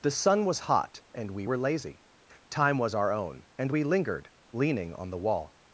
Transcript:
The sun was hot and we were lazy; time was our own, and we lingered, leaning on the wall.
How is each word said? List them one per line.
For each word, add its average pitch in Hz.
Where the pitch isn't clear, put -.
The 147
sun 202
was 185
hot -
and 110
we 98
were 120
lazy; 131
time 143
was 117
our 104
own, 87
and 131
we 151
lingered, 143
leaning 117
on 92
the 90
wall. 90